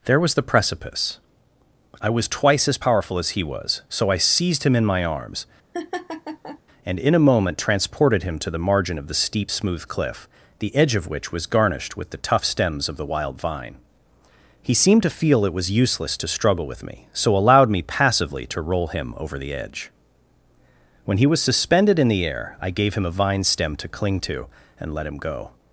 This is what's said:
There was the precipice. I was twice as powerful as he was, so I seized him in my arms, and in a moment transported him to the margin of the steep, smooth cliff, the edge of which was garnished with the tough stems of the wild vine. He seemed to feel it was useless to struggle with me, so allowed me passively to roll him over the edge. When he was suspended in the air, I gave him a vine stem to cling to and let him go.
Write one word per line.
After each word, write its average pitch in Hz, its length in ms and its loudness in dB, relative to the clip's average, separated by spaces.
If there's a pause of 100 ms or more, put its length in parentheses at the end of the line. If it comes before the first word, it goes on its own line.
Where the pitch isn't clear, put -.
There 131 140 4
was 170 140 0
the 139 100 0
precipice. - 760 -2 (800)
I 107 80 0
was 113 180 0
twice 143 400 2
as 143 120 0
powerful 101 420 0
as 85 120 -4
he 95 120 -2
was, - 460 -6
so 101 220 0
I 92 60 4
seized 175 460 0
him 131 140 4
in 113 80 4
my 92 180 2
arms, 65 420 -6 (1400)
and 92 140 -4
in 143 160 2
a 156 120 6
moment 104 320 4
transported 107 640 0
him 82 160 -4
to - 100 -6
the 82 160 -2
margin 92 320 2
of 71 80 -10
the - 80 -10
steep, - 380 -4
smooth 87 380 -4
cliff, - 420 -6 (300)
the 104 140 -6
edge 135 220 2
of 85 120 -2
which 73 220 -8
was 85 160 -6
garnished 107 520 0
with 90 140 -10
the - 120 -12
tough - 220 0
stems 80 420 -2
of 76 80 -8
the 76 80 -8
wild 71 340 -4
vine. 67 380 -8 (840)
He 131 120 0
seemed 208 280 6
to 175 80 0
feel 139 340 2
it 92 80 0
was 87 180 -4
useless 110 460 0
to - 120 -8
struggle 92 380 0
with 62 180 -10
me, - 280 -16
so 107 240 2
allowed 123 340 6
me 92 120 0
passively 71 640 -2
to - 160 -8
roll 87 260 -2
him 71 300 -6
over 71 200 -8
the 69 160 -8
edge. - 380 -12 (1120)
When 101 140 0
he 123 80 6
was 151 160 2
suspended 175 580 2
in 127 80 4
the 95 180 2
air, 62 360 -6
I 92 80 -4
gave 104 240 0
him 101 100 0
a 85 80 -2
vine 98 320 0
stem 78 320 -2
to - 140 -10
cling 98 320 -2
to 65 240 -6 (340)
and 78 140 -8
let 76 120 -6
him 73 120 -8
go. 69 320 -8 (240)